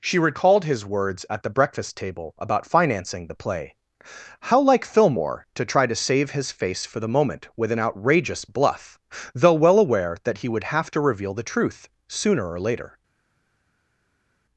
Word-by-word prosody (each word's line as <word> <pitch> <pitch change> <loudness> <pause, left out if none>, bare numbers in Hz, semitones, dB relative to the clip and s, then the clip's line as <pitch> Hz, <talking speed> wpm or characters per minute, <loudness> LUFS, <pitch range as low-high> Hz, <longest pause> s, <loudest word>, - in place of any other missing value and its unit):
She 180 - +1
recalled 175 +4 +4
his 140 -8 -2
words 100 -2 -4
at - - -6
the - - -5
breakfast - - 0
table 90 -4 -10
about - - -2
financing 85 -2 0
the - - -13
play. - - -7 0.6
How 240 +3 +4
like 270 -3 +5
Fillmore 215 -5 +2
to - - -3
try 135 - +3
to 115 -2 -3
save 135 +3 +1
his 140 -1 -4
face 90 - -5
for - - -9
the 110 - -6
moment 140 +3 -1
with 115 0 -3
an 115 - 0
outrageous 115 - +1
bluff, - - -2 0.4
though 170 +7 +7
well 165 +5 +6
aware 90 - +2
that 115 -4 -3
he 125 - -5
would 110 -1 -3
have 160 +1 -2
to 155 - -2
reveal 100 -9 -1
the 120 - -7
truth - - -3 0.2
sooner 85 - -1
or 85 - -8
later. 90 - -5
130 Hz, 175 wpm, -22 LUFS, 100-160 Hz, 0.6 s, though